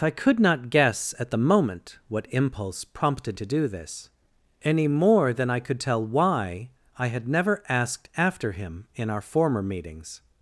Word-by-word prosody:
I 155 - +4
could 270 - +2
not 165 - +3
guess 140 +1 +3
at 120 -3 -7
the 115 - -1
moment 120 - +2
what 110 -1 -5
impulse 105 -8 -2
prompted 130 -9 -3
to 105 - -9
do 145 +7 0
this, 90 - -11 0.6
any 155 0 +3
more 155 - +5
than 125 +1 -1
I 125 - 0
could 125 +1 -5
tell 120 -5 -1
why 120 - 0 0.3
I 125 -1 -1
had 120 +1 -6
never 195 +6 +1
asked 120 -1 -1
after 170 - 0
him 95 +1 -12
in 115 -3 -4
our 105 -1 -4
former 150 0 +1
meetings. 85 -5 -9
125 Hz, 175 wpm, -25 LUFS, 105-155 Hz, 0.6 s, more